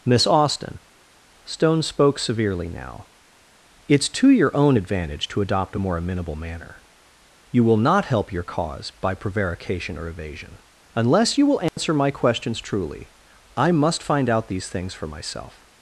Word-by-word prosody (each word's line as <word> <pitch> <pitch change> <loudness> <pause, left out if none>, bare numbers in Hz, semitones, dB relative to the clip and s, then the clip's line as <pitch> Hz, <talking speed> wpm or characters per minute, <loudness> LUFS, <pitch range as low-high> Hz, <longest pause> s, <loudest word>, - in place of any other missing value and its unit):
"Miss 125 -1 +5
Austin," 150 -3 +2 0.7
Stone 160 -1 +1
spoke 140 -1 +2
severely 100 -7 -2
now, 65 -8 -13 0.8
"it's 140 -1 +4
to 270 +1 +5
your 265 - +5
own 145 -2 +5
advantage 90 -8 -2
to 105 - -3
adopt 95 -1 -2
a - - -3
more 95 -3 -2
amenable 85 -2 -6
manner. 85 +1 -13 0.7
You 120 -2 +4
will 115 0 +5
not 195 - +3
help 100 - -1
your 85 -1 -5
cause - - -7
by - - -4
prevarication - - -5
or 85 - -9
evasion. 80 -3 -13 0.4
Unless 205 - +3
you 285 0 +5
will 275 - +3
answer 165 0 -1
my 140 -1 +2
questions 120 -4 -1
truly, - - -7 0.5
I 170 +4 +3
must 160 +1 +2
find 140 -6 +1
out 110 0 +1
these 95 -3 -6
things 95 0 -7
for 80 - -10
myself. 75 0 -12
115 Hz, 160 wpm, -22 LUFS, 90-145 Hz, 0.8 s, Miss